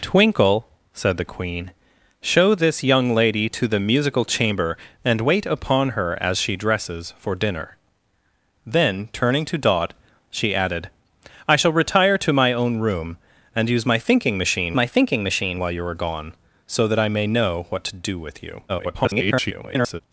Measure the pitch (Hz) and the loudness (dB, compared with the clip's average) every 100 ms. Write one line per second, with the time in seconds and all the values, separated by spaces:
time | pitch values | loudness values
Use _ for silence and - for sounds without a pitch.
0 | - 185 220 - 98 104 - _ _ - | 2 4 4 6 4 4 -4 _ _ -2
1 | 101 90 87 - 90 87 90 _ _ _ | -2 0 -4 -6 -8 -8 -10 _ _ _
2 | _ _ - 165 190 208 160 151 131 131 | _ _ 0 4 4 4 2 2 2 4
3 | 123 113 113 107 110 - 120 104 101 127 | 4 2 2 2 -4 -2 0 0 2 2
4 | 143 131 113 - 113 98 82 82 - _ | 2 -2 -2 0 0 0 -2 -4 -12 _
5 | 127 110 120 196 90 80 - 135 135 107 | 0 0 2 0 -2 -6 0 0 2 -2
6 | 87 - 90 92 - 98 107 107 - 85 | -4 -2 -2 -2 -4 -4 -2 -2 -2 -10
7 | 85 - - 92 107 85 - - _ _ | -12 -10 -8 -2 -2 -4 -10 -16 _ _
8 | _ _ _ _ _ _ - 151 139 95 | _ _ _ _ _ _ -2 0 2 0
9 | 107 - 123 135 156 160 120 90 85 - | -8 -2 0 0 -2 0 2 2 0 -8
10 | _ _ _ - 110 98 95 87 85 _ | _ _ _ -4 -2 0 -2 -4 -8 _
11 | _ _ - - - 151 170 160 156 196 | _ _ -20 -8 2 4 4 2 2 4
12 | 190 196 - 139 127 120 120 113 110 90 | 4 2 2 2 2 2 -2 0 0 -2
13 | 82 85 _ _ _ 113 113 120 123 117 | -4 -10 _ _ _ -2 0 0 2 0
14 | - 247 139 98 90 - 87 131 123 - | 2 2 2 -2 -2 -2 -2 0 0 2
15 | 269 120 95 - 98 90 90 87 87 85 | 2 0 -2 -2 -4 -4 -4 -2 -6 -4
16 | 87 80 78 - _ _ - - 110 110 | -4 -4 -10 -16 _ _ -8 -2 2 2
17 | 107 104 107 117 104 85 85 95 - 95 | 2 0 0 0 0 -2 -6 -8 -8 -8
18 | 85 90 78 - 82 - - 92 90 - | -8 -8 -10 -12 -14 -14 -6 -6 -4 -2
19 | - 104 92 127 - - - 135 120 85 | -2 0 0 0 -2 -8 -6 -2 -2 -4
20 | _ | _